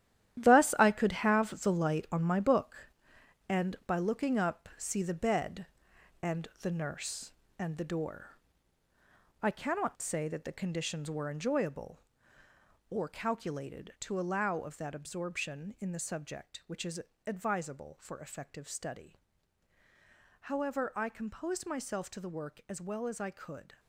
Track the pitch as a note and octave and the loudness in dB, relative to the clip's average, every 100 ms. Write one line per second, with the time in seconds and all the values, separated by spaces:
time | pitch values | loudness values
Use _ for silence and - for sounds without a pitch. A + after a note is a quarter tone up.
0 | _ _ _ - A#3+ B3+ - - G#3+ G#3 | _ _ _ 4 10 10 10 8 6 8
1 | G#3 - G#3+ G#3+ G#3+ - G3+ F3 D#3+ D#3 | 2 4 4 6 4 0 2 4 2 0
2 | - E3 E3 F#3 G3+ B3 - - - _ | 0 2 4 4 6 6 4 -16 -20 _
3 | _ - - _ - F#3+ F#3 - - F3 | _ -20 -20 _ -2 0 0 -4 -2 0
4 | F#3 A3+ C#4 B3 F3 - - - - G3+ | 2 0 2 4 2 0 -18 -10 -4 -2
5 | F3+ E3+ A3+ F#3+ - - F3 _ _ - | -2 0 2 2 0 -8 -14 _ _ -20
6 | - _ F3 E3 E3 - F#3 E3+ D3 - | -20 _ -2 -2 -6 -6 -2 -2 -2 -4
7 | - - - _ _ - E3+ D#3 D#3+ E3 | -8 -8 -12 _ _ -6 -4 -4 -2 -2
8 | D#3 - - - _ _ _ _ _ _ | -2 -6 -16 -20 _ _ _ _ _ _
9 | _ - _ _ A3 - C4+ F#4 F#4+ - | _ -20 _ _ -2 0 -2 0 -2 -4
10 | - E3 D#3 D#3 - - F#3+ E3 - D#3+ | -4 -2 -2 -4 -8 -6 -4 -2 -4 -4
11 | D3+ D3+ D3 D3 G#3+ D4 F3 C3+ - - | -6 -4 -4 -2 0 2 0 -4 -12 -14
12 | _ _ _ - - - _ _ _ G#3 | _ _ _ -20 -20 -20 _ _ _ -4
13 | D#3 - A3+ A3+ E3+ C#3+ C#3 - D3 - | -4 -2 -2 0 -2 -4 -8 -12 -16 -14
14 | - F#3+ F3+ F#3+ G#3 E3+ D3 - D3+ D3 | -4 -2 0 0 2 0 -4 -8 -8 -8
15 | D3 F3+ F3 E3+ - C#3+ E3+ - F#3+ E3+ | -8 -6 -4 -4 -6 -6 -10 -6 -6 -4
16 | - D#3+ D3 C#3+ - - - E3+ F3 E3 | -4 -6 -6 -12 -12 -20 -12 -6 -6 -6
17 | - _ - F#3+ A3+ G3 D#3 C3+ - - | -12 _ -8 -4 0 0 -2 -10 -14 -16
18 | - - C#3+ - C#3 - C#3+ - D#3 C3 | -12 -12 -10 -10 -10 -12 -10 -8 -8 -8
19 | - - _ _ _ _ _ _ _ _ | -16 -20 _ _ _ _ _ _ _ _
20 | - - - _ - C#4 C#4+ C4+ B3 G#3 | -20 -20 -20 _ -4 -2 0 0 -2 -2
21 | A3+ - A3 - E4+ F#4 F4 C#4+ - G3+ | -4 -4 -8 -6 -4 -4 -4 -6 -2 -4
22 | F3+ - F3+ D#3+ D3 - - G3 F3+ G#3+ | -4 -8 -8 -6 -8 -12 -12 -8 -4 -4
23 | A#3+ G#3+ G3 - - C#3 F#2 - | -4 -4 -6 -6 -12 -12 -14 -20